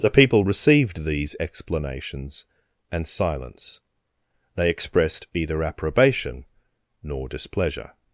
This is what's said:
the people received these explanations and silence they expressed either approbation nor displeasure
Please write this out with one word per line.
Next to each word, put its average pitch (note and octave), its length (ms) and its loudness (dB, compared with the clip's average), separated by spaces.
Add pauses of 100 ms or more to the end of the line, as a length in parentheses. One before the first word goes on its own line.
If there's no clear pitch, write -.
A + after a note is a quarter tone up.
the G#2+ 80 2
people A#2+ 360 6
received G2+ 600 2
these D2+ 360 -2
explanations C#2+ 1040 -6 (460)
and E2+ 160 -4
silence C#2+ 720 -6 (760)
they F2 120 2
expressed - 640 0
either D#2+ 300 -2
approbation D#2 800 0 (560)
nor C2+ 280 -6
displeasure - 640 -4 (200)